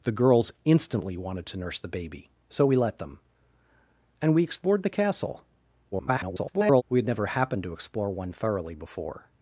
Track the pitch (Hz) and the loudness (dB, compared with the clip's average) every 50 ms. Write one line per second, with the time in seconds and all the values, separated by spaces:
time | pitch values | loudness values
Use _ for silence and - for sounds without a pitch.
0 | _ 123 110 107 120 131 123 117 110 - - _ _ 151 160 160 - - - 104 | _ -4 0 4 6 6 6 6 4 0 -8 _ _ 4 6 6 4 0 -4 -4
1 | 80 95 90 87 92 92 92 92 90 - - 95 90 87 - - - 87 - 92 | -4 -4 -8 -6 -6 -6 -8 -6 -8 -8 -8 -6 -8 -6 -8 -8 -10 -8 -8 -8
2 | 85 78 73 69 - _ _ _ _ _ - - 147 135 135 127 120 107 - - | -8 -8 -12 -14 -18 _ _ _ _ _ 0 2 4 4 4 4 2 0 -2 -6
3 | 82 73 71 - _ _ _ _ _ _ _ _ _ _ _ _ _ _ _ _ | -14 -14 -14 -20 _ _ _ _ _ _ _ _ _ _ _ _ _ _ _ _
4 | _ _ _ _ 151 160 156 165 175 - - - - 185 202 202 180 202 - - | _ _ _ _ 2 4 4 4 2 0 -4 -4 0 0 0 2 0 -2 -2 0
5 | 202 208 - - - - - - _ _ _ _ _ _ _ _ _ _ 101 95 | 0 0 0 -2 -4 -4 -6 -12 _ _ _ _ _ _ _ _ _ _ -6 -4
6 | - - - - 92 92 - - 165 - _ 190 214 208 139 127 - _ 123 127 | -2 0 -2 -2 -2 -6 -4 -4 -6 -2 _ 2 4 6 6 4 4 _ 0 0
7 | 110 113 120 101 104 98 - 131 131 - 131 101 87 90 82 - - - - 110 | 0 0 -2 -2 -2 -2 0 -2 0 0 -2 -4 -4 -6 -8 -8 -10 -6 -4 -4
8 | 101 101 92 92 92 90 87 - - 110 104 92 82 82 82 78 82 - - 95 | -4 -4 -4 -6 -8 -8 -6 -4 -2 -2 -2 -2 -4 -8 -12 -14 -14 -12 -10 -10
9 | 80 76 - - - _ _ _ | -8 -8 -10 -12 -18 _ _ _